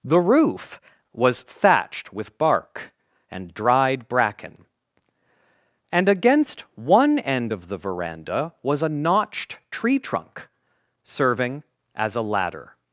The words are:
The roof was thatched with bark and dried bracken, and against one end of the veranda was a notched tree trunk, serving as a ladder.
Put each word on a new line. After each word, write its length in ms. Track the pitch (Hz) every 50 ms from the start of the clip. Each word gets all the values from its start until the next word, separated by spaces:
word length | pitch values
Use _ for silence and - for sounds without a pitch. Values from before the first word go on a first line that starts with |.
| -
The 160 | 127 151 180
roof 640 | 175 180 247 311 311 190 92 90 - - - - _ _ _ _ _ _ _
was 300 | 110 120 127 120 - -
thatched 680 | - - - - 196 170 104 78 - - - - -
with 260 | - 101 104 - _ _
bark 520 | 156 156 127 87 - _ _ - - - _ _ _ _ _ _ _ _
and 240 | 90 92 92 87 92
dried 540 | - 107 120 123 131 135 131 135 131 117
bracken, 580 | _ 120 127 117 107 104 - - 82 - - _ _ _ _ _ _ _ _ _ _ _ _ _ _ _ _ _ _ _ _ _ _ _ _ _ _
and 180 | - 175 185 196
against 520 | 202 180 196 240 277 302 294 - - - - _ _
one 440 | - 113 135 180 226 277 302 294 294
end 340 | - 139 135 127 120 110
of 160 | 107 92 87
the 100 | 87 98
veranda 760 | 87 85 98 92 90 87 82 82 80 78 - 90 120 151 165 _ _ -
was 180 | 131 147 139
a 60 | 160
notched 720 | 156 156 147 147 165 185 214 208 - - - - - - - _ _
tree 280 | - - - 233 269 269
trunk, 480 | - - - 82 80 _ _ - - _ _ _ _ _ _ _ _ _ _ _ _
serving 600 | - - - 139 127 120 107 127 123 135 147 - _ _ _ _ _ _
as 200 | - 110 110 98
a 60 | 120
ladder. 560 | 110 104 104 98 92 87 82 76 60 - _ _ _ _